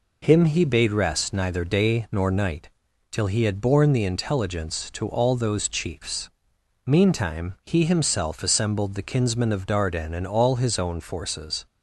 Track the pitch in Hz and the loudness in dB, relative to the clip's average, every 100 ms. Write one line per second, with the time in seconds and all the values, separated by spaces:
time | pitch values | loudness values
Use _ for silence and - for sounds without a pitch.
0 | _ _ - 160 165 156 165 117 113 104 | _ _ 4 6 6 4 2 4 4 2
1 | 87 80 - 98 92 87 85 101 110 113 | 0 0 -4 -2 -2 -2 0 2 2 0
2 | 110 104 95 95 98 78 - _ _ _ | -2 0 0 0 -2 -4 -14 _ _ _
3 | _ - 101 107 110 95 120 147 147 131 | _ -4 -2 0 0 0 2 4 4 4
4 | 98 92 - 143 95 85 80 - - - | 0 -2 -2 -2 -2 -4 -6 -8 -10 -6
5 | 107 120 123 127 110 104 - - 90 78 | -4 0 0 2 0 -2 -4 -6 -8 -10
6 | - - - _ _ _ _ _ - 156 | -10 -10 -10 _ _ _ _ _ 2 4
7 | 196 - 92 80 87 - - 165 160 175 | 4 2 -4 -4 -8 -10 -2 0 2 2
8 | 143 - 80 - - - 107 104 101 98 | 0 -2 -4 -4 -2 0 0 -2 -2 -6
9 | - 127 123 113 117 101 95 104 98 85 | -4 0 0 0 0 -2 -2 0 0 -2
10 | 80 85 92 107 123 123 127 - 87 85 | -6 -6 -2 2 2 2 -2 -2 -4 -4
11 | - 90 - - 78 - - _ | -8 -8 -8 -10 -8 -10 -10 _